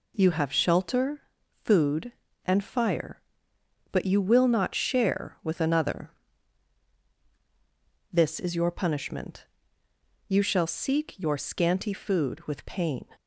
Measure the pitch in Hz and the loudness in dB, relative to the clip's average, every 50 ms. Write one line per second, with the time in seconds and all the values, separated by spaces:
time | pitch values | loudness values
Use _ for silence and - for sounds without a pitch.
0 | _ _ _ - 190 180 165 151 147 135 - - - - 170 180 190 - - 247 | _ _ _ 4 4 4 4 2 -2 -2 0 -2 2 4 2 2 2 0 0 0
1 | 262 277 302 294 _ _ _ _ _ _ _ _ _ - 214 175 147 143 143 160 | 0 0 -4 -8 _ _ _ _ _ _ _ _ _ 4 4 4 4 2 0 -2
2 | 185 240 _ _ _ _ _ _ _ - 185 202 202 - - 240 233 214 160 - | -6 -8 _ _ _ _ _ _ _ 0 0 0 0 -2 -4 -2 -2 0 -2 -4
3 | - - - _ _ _ _ _ _ _ _ _ _ _ _ _ _ _ - 190 | -4 -8 -12 _ _ _ _ _ _ _ _ _ _ _ _ _ _ _ -2 -2
4 | - 190 190 202 190 185 226 254 254 247 233 214 185 - - - - - - 254 | 0 2 0 0 4 4 4 4 6 4 2 2 0 -2 -2 -6 -6 -2 0 0
5 | 240 175 - - - - - _ - 160 160 - 165 160 165 165 151 - - - | 2 2 0 -2 -6 -12 -14 _ -6 -6 -2 0 0 2 2 2 2 0 -4 -6
6 | - - _ _ _ _ _ _ _ _ _ _ _ _ _ _ _ _ _ _ | -10 -16 _ _ _ _ _ _ _ _ _ _ _ _ _ _ _ _ _ _
7 | _ _ _ _ _ _ _ _ _ _ _ _ _ _ _ _ _ _ _ _ | _ _ _ _ _ _ _ _ _ _ _ _ _ _ _ _ _ _ _ _
8 | _ _ - 170 160 151 - - - 175 170 170 170 175 170 - 190 170 156 143 | _ _ 2 2 2 2 0 -6 -6 -4 -2 0 -2 -2 -2 -2 -2 -2 -2 -2
9 | - - 151 139 - - - - - _ _ _ _ _ _ _ _ _ _ _ | -6 -8 -8 -8 -10 -10 -14 -18 -20 _ _ _ _ _ _ _ _ _ _ _
10 | _ _ _ _ _ _ 190 202 202 - - 190 170 165 - - - - 269 302 | _ _ _ _ _ _ 0 0 0 2 0 0 0 0 -4 -6 -4 -2 -2 -2
11 | 302 - - - 180 156 147 139 - - - - 175 170 180 185 - 208 196 - | -2 -6 -10 -6 -2 -2 -2 -2 -4 -10 -2 0 2 2 2 0 -2 -4 -6 -6
12 | - - 196 175 147 127 - - - - 151 - - - - - 175 165 139 - | -4 -2 0 0 0 -2 -4 -6 -6 -8 -8 -8 -8 -10 -6 -4 -2 -2 -2 -4
13 | - _ - _ _ | -8 _ -20 _ _